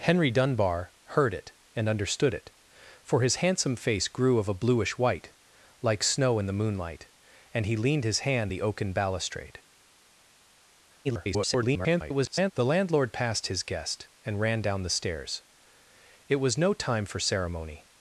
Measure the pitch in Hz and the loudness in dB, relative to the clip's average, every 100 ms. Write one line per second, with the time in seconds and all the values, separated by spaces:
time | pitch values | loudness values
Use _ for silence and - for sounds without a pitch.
0 | - 175 147 113 135 117 98 87 90 _ | 4 4 4 4 2 2 2 0 -6 _
1 | - - 127 87 - - - - 110 110 | -2 2 2 0 -10 -20 -8 -2 0 0
2 | 98 - 143 90 - _ _ - - - | -2 2 0 0 -10 _ _ -20 -20 -20
3 | - 139 127 - 175 185 143 120 - 101 | -2 2 2 2 0 0 0 0 0 0
4 | - - 127 120 101 92 117 120 101 - | -2 2 4 4 2 0 2 2 0 0
5 | 123 85 - - _ - - - 117 107 | 0 0 -8 -20 _ -20 -20 -4 -2 0
6 | - - 131 110 98 101 110 98 85 76 | 0 2 2 2 0 0 0 -2 -6 -10
7 | - _ - - - 117 101 110 123 151 | -18 _ -20 -20 -6 -4 0 0 2 2
8 | 113 101 139 127 104 95 107 101 104 95 | 0 -2 0 0 -2 -2 -2 -2 -2 0
9 | 98 92 - - - - _ _ _ _ | 0 -2 -6 -8 -14 -20 _ _ _ _
10 | _ _ _ _ _ _ _ _ _ _ | _ _ _ _ _ _ _ _ _ _
11 | 139 117 101 85 - 127 117 139 95 170 | -6 -4 -2 -2 0 0 2 0 2 0
12 | 156 139 127 - 190 - 123 170 190 156 | 0 -2 0 0 -2 0 2 2 2 2
13 | 123 - 120 110 - 92 - 87 76 - | 2 0 -2 -2 -4 -6 -4 -6 -6 -10
14 | - _ 110 104 110 113 104 98 90 - | -12 _ -6 -2 0 0 0 -2 -2 -2
15 | 98 78 67 - _ _ - - - - | -4 -6 -8 -12 _ _ -20 -20 -20 -20
16 | - - - 139 135 143 180 208 - 113 | -20 -20 -2 0 2 2 0 0 0 -2
17 | 101 - - 101 87 85 80 78 - _ | -2 -4 -2 0 -2 -4 -8 -14 -20 _